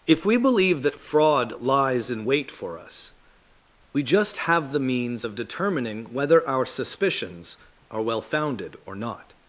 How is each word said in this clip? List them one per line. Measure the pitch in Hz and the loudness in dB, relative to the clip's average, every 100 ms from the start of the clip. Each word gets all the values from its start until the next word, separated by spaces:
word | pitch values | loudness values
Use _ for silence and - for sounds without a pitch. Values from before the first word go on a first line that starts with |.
| - | 2
If | 156 | 2
we | 196 240 | 4 4
believe | 262 226 185 156 | 4 4 2 2
that | 139 - | 0 -4
fraud | - 151 156 143 117 - | -2 4 4 4 0 -4
lies | 123 135 135 127 110 | 0 2 2 0 -2
in | 113 | -4
wait | 110 147 135 | 0 -2 -2
for | - 92 82 | -10 -10 -10
us, | - - - _ _ _ _ _ _ _ _ | -10 -10 -10 _ _ _ _ _ _ _ _
we | 143 | -4
just | 135 185 202 - | 2 2 2 -2
have | - 170 139 | 2 2 2
the | 143 | -2
means | 131 127 120 117 | 0 0 -2 -4
of | 113 104 | -6 -6
determining | 113 - 196 165 117 107 | -8 -4 -2 -2 -4 -6
whether | 117 123 143 165 143 | -8 -4 4 4 4
our | 131 | 0
suspicions | 123 - 120 - 196 - 95 87 85 - - _ _ | 0 0 -2 0 0 -2 -6 -8 -8 -8 -14 _ _
are | 110 | -4
well | 110 113 | -2 -2
founded | - 156 151 113 85 - | -2 -2 -2 -4 -8 -12
or | - | -12
not. | 98 117 98 - - | -8 -8 -8 -16 -20